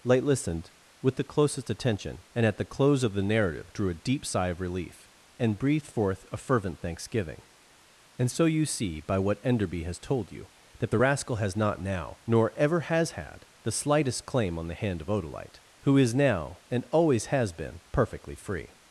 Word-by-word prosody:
Light 125 +1 +5
listened 100 - 0 0.3
with 130 0 +2
the 145 - -1
closest 145 -4 +1
attention, 110 -7 -2
and 120 -1 +3
at 105 -4 +3
the - - -3
close 140 -1 +3
of 115 -5 +2
the 100 -1 -1
narrative 100 -5 0
drew 100 -3 -1
a 85 - -3
deep 125 - -2
sigh 90 -1 0
of 90 +1 -5
relief 90 -2 -7 0.3
and 110 -4 +1
breathed 145 +2 +1
forth 95 -7 -1
a - - -6
fervent 100 - -1
thanksgiving. 85 -1 -5 0.7
"And 125 0 +1
so 145 +7 +3
you 155 -1 +3
see 90 - -2
by 95 +2 0
what 100 +2 0
Enderby 100 -9 +1
has 90 0 -7
told - - -3
you, - - -14 0.3
that - - -3
the 110 - +3
rascal 130 0 +3
has 105 -2 -2
not 105 -4 +1
now, 95 -3 -5
nor 115 -1 +4
ever 155 +4 +3
has 165 +2 +1
had, 95 +2 -12 0.2
the 115 - -2
slightest 145 +1 +2
claim 100 - 0
on 85 0 -7
the 85 - -7
hand 90 -4 -4
of 85 - -13
Odalite, 105 -2 -5 0.2
who 140 -1 +5
is 125 -3 +6
now, 105 - +2
and 125 0 -1
always 155 -9 +4
has 120 -10 +1
been, - - -11
perfectly 70 - -1
free. - - -8
110 Hz, 195 wpm, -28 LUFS, 95-135 Hz, 0.7 s, is